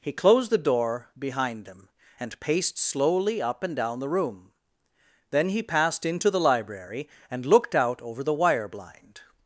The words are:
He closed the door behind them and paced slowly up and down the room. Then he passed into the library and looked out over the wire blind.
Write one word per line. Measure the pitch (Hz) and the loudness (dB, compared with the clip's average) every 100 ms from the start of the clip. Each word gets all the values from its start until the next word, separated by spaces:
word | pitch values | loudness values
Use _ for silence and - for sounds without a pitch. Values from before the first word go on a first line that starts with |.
He | - | -8
closed | - 185 247 233 | 2 6 6 4
the | 214 | 0
door | 147 120 117 120 - 127 | 2 2 0 -4 -10 -10
behind | 135 131 127 113 | -6 -4 -4 -6
them | 98 92 92 _ _ _ | -14 -18 -20 _ _ _
and | 120 - | -10 -6
paced | - 165 175 - | -2 0 0 -4
slowly | - 139 143 185 196 226 | -6 0 2 2 0 -2
up | 120 - | -4 -4
and | 185 | -4
down | 135 113 120 | -2 -4 -4
the | 139 | -4
room. | 180 151 98 92 _ _ _ _ _ _ _ _ | -2 -2 -6 -20 _ _ _ _ _ _ _ _
Then | 143 180 | 0 0
he | 208 | -2
passed | 226 160 160 - 165 | 0 0 0 0 -4
into | 175 208 | 0 0
the | 185 | 4
library | 156 123 104 98 92 113 147 - - | 4 2 0 -12 -10 -10 -10 -16 -10
and | 127 | -8
looked | 127 226 - | 4 4 6
out | 160 120 123 | 0 0 -2
over | 120 117 | -10 -6
the | 139 | -4
wire | 151 175 131 104 | 2 2 2 -2
blind. | 101 87 - - - - _ | -10 -14 -20 -20 -20 -20 _